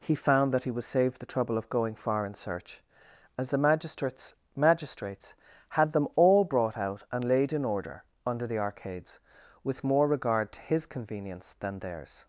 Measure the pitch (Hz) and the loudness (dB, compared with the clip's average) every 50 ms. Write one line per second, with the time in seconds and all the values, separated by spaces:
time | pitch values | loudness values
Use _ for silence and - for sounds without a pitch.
0 | - - 156 - - 147 139 135 139 135 127 127 - 131 117 120 117 - - 131 | 0 -2 -2 0 4 4 4 4 4 2 2 0 0 -2 -4 -2 0 2 2 2
1 | 127 127 127 - 123 - - 127 120 120 113 110 - _ - 120 113 113 110 - | 2 2 0 -4 -12 -4 -2 -2 0 0 0 -2 -2 _ 0 0 0 0 -4 -4
2 | - 117 107 107 104 101 104 - - 107 90 87 - - - - _ _ _ _ | -2 0 0 0 0 -2 -4 -6 -6 -4 -6 -6 -6 -12 -18 -18 _ _ _ _
3 | - - - - _ _ _ - 131 127 143 135 143 147 156 156 - 151 - - | -20 -20 -20 -20 _ _ _ -6 -4 -2 0 2 4 4 4 2 0 -6 -4 -4
4 | 143 131 - - - - - _ _ _ _ 135 143 160 170 165 156 - - - | -4 -4 -4 -6 -10 -10 -10 _ _ _ _ 2 4 4 4 4 0 -6 -4 -4
5 | - 98 98 _ - - - _ _ - - - _ _ - 160 156 156 156 151 | -6 -8 -8 _ -12 -14 -14 _ _ -20 -20 -20 _ _ 2 2 2 4 4 2
6 | 147 139 _ - 170 185 196 202 196 - 139 123 113 110 - 117 101 98 98 101 | 0 2 _ 6 6 8 6 6 2 2 2 2 2 0 0 -2 -4 -4 -4 -6
7 | - _ 127 123 123 123 127 131 139 139 156 147 139 117 104 98 - - 69 - | -10 _ -6 -4 2 2 4 4 2 2 0 -2 0 0 -2 -2 -4 -6 -12 -14
8 | _ _ _ _ _ 123 120 117 120 113 117 107 104 104 - - - 101 92 90 | _ _ _ _ _ -4 -4 -2 -4 -4 -2 -2 -2 -2 -4 -6 -10 -10 -10 -8
9 | - - - - _ _ - - - - - _ _ 135 131 - - 135 135 139 | -10 -12 -16 -16 _ _ -20 -20 -20 -20 -20 _ _ -6 -4 -2 0 2 4 4
10 | 147 147 147 131 - 120 113 110 110 - - - - - 156 160 156 - - 131 | 4 2 2 0 0 0 2 0 0 -2 -6 -12 -4 -2 -2 -2 -2 -4 -8 -10
11 | 113 - 110 101 98 98 90 90 - - - _ - 98 98 98 95 92 87 80 | -8 -8 -8 -8 -8 -8 -10 -8 -10 -12 -10 _ -6 -6 -6 -6 -8 -8 -8 -8
12 | 71 - - - - | -10 -10 -12 -12 -12